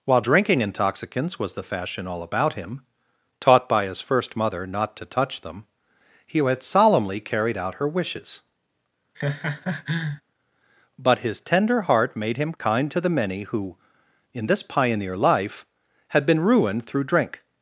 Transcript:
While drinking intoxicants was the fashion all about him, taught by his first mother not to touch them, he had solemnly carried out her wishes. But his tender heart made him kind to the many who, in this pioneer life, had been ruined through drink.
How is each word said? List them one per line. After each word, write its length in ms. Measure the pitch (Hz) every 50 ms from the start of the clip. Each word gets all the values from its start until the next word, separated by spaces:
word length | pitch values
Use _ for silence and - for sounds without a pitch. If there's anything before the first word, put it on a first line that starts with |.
| _
While 160 | - 131 123
drinking 420 | 110 123 143 185 208 - 185 135
intoxicants 760 | 107 101 - - 104 98 - - - - - 123 143 180 - -
was 140 | 107 90 -
the 100 | - 98
fashion 440 | - 104 90 90 - - - 92
all 160 | 92 87 87 85
about 300 | 85 - 110 139 156 -
him, 320 | 104 85 92 120 139 _ _ _ _ _ _ _ _ _ _ _ _
taught 260 | - 135 127 123 -
by 180 | - 113 107 98
his 140 | 95 92 -
first 380 | - - 135 123 - - -
mother 280 | 110 110 110 92 87 92
not 300 | 92 95 104 107 - _
to 80 | - 104
touch 360 | - - 127 135 135 - -
them, 260 | _ 85 82 98 113 _ _ _ _ _ _ _ _ _ _ _ _
he 140 | _ - 156
had 240 | 143 127 127 127 -
solemnly 560 | - - 190 214 226 196 139 107 95 98 107
carried 380 | - - - 110 107 117 110
out 180 | 98 90 92 92
her 140 | - 143 147
wishes. 520 | 165 180 175 - - 143 - - - - _ _ _ _ _ _ _ _ _ _ _ _ _ _ _ - 147 143 143 - - 151 147 - - 185 - - - - 160 165 160 151 143 - _ _ _ _ _ _ _ _ _ _ _ _ _ _ _ -
But 220 | 131 127 123 -
his 200 | - 113 101 -
tender 420 | _ - 165 185 208 214 247 240
heart 340 | 185 170 131 113 117 - -
made 200 | 113 107 113 120
him 160 | 117 151 160
kind 380 | 160 _ - 113 110 120 143 151
to 80 | - 180
the 100 | 165 180
many 340 | 170 139 107 95 92 98 104
who, 340 | - - 107 98 92 87 _ _ _ _ _ _ _ _ _ _ _
in 140 | _ 123 110
this 160 | - 185 -
pioneer 540 | - - - 147 127 120 113 104 98 92 92
life, 500 | 95 123 170 156 104 95 104 - - - _ _ _ _ _ _ _ _ _
had 160 | - 147 139
been 160 | 151 160 156
ruined 460 | 165 208 254 233 127 101 98 120 120
through 180 | - - 139 139
drink. 380 | 135 175 165 120 80 - - _ _ _ _